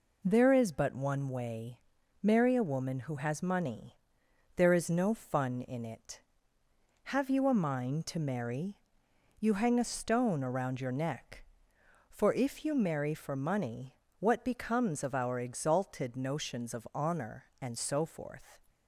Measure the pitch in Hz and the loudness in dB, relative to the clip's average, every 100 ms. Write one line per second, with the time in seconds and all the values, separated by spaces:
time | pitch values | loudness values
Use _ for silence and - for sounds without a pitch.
0 | _ _ 185 226 262 262 226 147 143 123 | _ _ 2 6 8 6 4 0 -2 -2
1 | 139 139 139 127 120 113 117 120 _ _ | -2 -2 -2 -4 -4 -6 -10 -14 _ _
2 | _ _ 202 226 247 247 185 131 131 131 | _ _ 4 4 4 4 2 0 -2 -4
3 | 120 147 151 151 180 185 160 110 - _ | -4 -4 -2 -2 0 0 0 -6 -14 _
4 | _ _ _ _ _ - 175 175 165 170 | _ _ _ _ _ 4 6 6 4 2
5 | 190 226 - 151 131 123 - 120 113 113 | 2 0 0 0 0 -4 -6 -8 -8 -10
6 | - - _ _ _ _ _ _ _ _ | -16 -20 _ _ _ _ _ _ _ _
7 | - 262 269 269 269 240 151 131 123 147 | -4 -2 2 2 4 4 2 0 -2 -4
8 | - 170 147 123 120 123 185 - _ _ | -4 -4 -2 -2 -2 -4 -6 -10 _ _
9 | _ _ _ _ 214 196 240 240 226 - | _ _ _ _ 0 4 4 2 0 -6
10 | - 226 247 151 131 131 127 127 131 127 | 0 2 2 0 -2 -2 -2 -2 -2 -2
11 | 165 120 _ - - _ _ _ _ _ | -2 -4 _ -20 -20 _ _ _ _ _
12 | _ - 208 - 269 - 302 285 185 151 | _ 0 2 2 0 -2 -2 0 2 0
13 | 147 151 - 139 143 208 135 117 127 _ | -2 -4 -6 -4 -2 -2 -2 -6 -14 _
14 | _ _ 196 233 - 240 - 233 233 147 | _ _ 2 2 0 -6 -2 0 0 -2
15 | 139 131 123 123 123 120 156 165 196 - | -4 -2 -2 -4 -6 -4 2 2 0 -6
16 | 131 120 131 147 - 123 117 120 - 151 | -6 -4 -4 -4 -6 -8 -8 -8 -8 -4
17 | 151 170 113 117 _ _ 131 117 - 143 | -2 -2 -6 -12 _ _ -10 -6 -2 -2
18 | 160 - - - - - _ _ | -2 -6 -14 -14 -20 -20 _ _